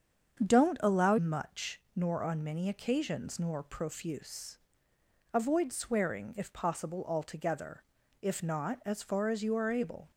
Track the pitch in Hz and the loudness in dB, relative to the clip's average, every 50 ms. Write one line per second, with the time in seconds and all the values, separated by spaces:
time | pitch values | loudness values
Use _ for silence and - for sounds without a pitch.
0 | _ _ _ _ _ _ _ - 220 180 233 240 294 359 320 - - 208 190 185 | _ _ _ _ _ _ _ -2 4 8 8 8 8 8 4 2 2 4 6 6
1 | 180 190 208 226 170 160 156 147 - - _ - - - - - _ _ _ 180 | 6 6 6 4 2 0 -2 -2 -4 -6 _ -10 -8 -8 -10 -12 _ _ _ -2
2 | 175 170 170 - - 160 165 156 151 151 151 165 180 196 196 - - 240 247 294 | 0 0 0 0 0 -2 -2 -2 -4 -4 -4 -2 -2 -4 -4 -4 -2 0 0 0
3 | 302 - 165 - 160 160 - - 170 170 160 139 143 _ - - 160 156 - - | 0 -2 -4 -4 -4 -8 -4 -4 -2 -2 -2 -4 -8 _ -8 -6 -6 -6 -6 -6
4 | - 170 147 120 - - - - - - - _ _ _ _ _ _ _ _ _ | -6 -6 -6 -6 -8 -12 -12 -12 -12 -14 -16 _ _ _ _ _ _ _ _ _
5 | _ _ _ _ _ _ - 233 226 269 302 339 339 262 - - - - 240 214 | _ _ _ _ _ _ 0 0 2 4 2 2 2 0 -4 -8 -4 0 2 2
6 | 190 160 110 98 101 107 - 202 175 - _ - - 175 160 - - 160 175 185 | 2 2 0 -4 -6 -8 -8 -8 -10 -10 _ -2 -2 -2 0 -2 -6 -6 -6 -6
7 | - - 165 156 147 - - 160 - 170 160 143 - 73 - - _ _ _ _ | -4 -2 -2 -4 -4 -6 -10 -4 -2 -2 -2 -2 -6 -12 -14 -16 _ _ _ _
8 | _ _ _ _ - 196 190 - 175 165 160 151 143 165 247 - - 208 208 - | _ _ _ _ -4 -4 -2 -2 -2 -2 0 0 -2 -4 -4 -4 -4 -6 -6 -6
9 | - - 202 196 208 220 226 208 214 214 220 226 220 220 233 247 226 165 - - | -4 -2 -2 0 0 0 0 0 0 0 0 0 0 0 0 0 -2 -4 -6 -14
10 | - - _ | -14 -18 _